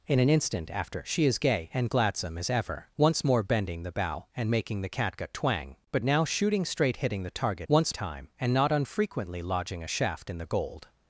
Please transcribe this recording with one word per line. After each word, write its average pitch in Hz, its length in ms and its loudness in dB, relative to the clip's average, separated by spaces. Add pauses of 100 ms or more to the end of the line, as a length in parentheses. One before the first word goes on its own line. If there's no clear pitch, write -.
In 139 120 4
an 127 100 6
instant 147 400 2
after, 98 360 -6
she - 200 0
is 127 120 4
gay 101 360 0
and 120 160 0
gladsome 98 480 0
as 85 120 -4
ever; 117 480 -2
once 151 260 4
more 127 200 4
bending 92 400 0
the 87 80 -4
bow, 82 340 -4 (100)
and 113 140 0
making 113 320 0
the 95 80 -4
catgut 95 440 -4
twang. 76 440 -2 (140)
But 113 120 0
now 143 220 4
shooting 202 400 0
straight 135 320 0
hitting 107 260 -2
the 90 80 -4
target 92 380 -2
once 151 260 4
time, 76 400 -6 (100)
and 123 140 2
not 139 180 4
unfrequently 127 680 -2
lodging 90 420 -2
a 80 40 -8
shaft - 420 -2
in 87 80 -6
the 82 80 -6
"gold." 82 420 -2 (220)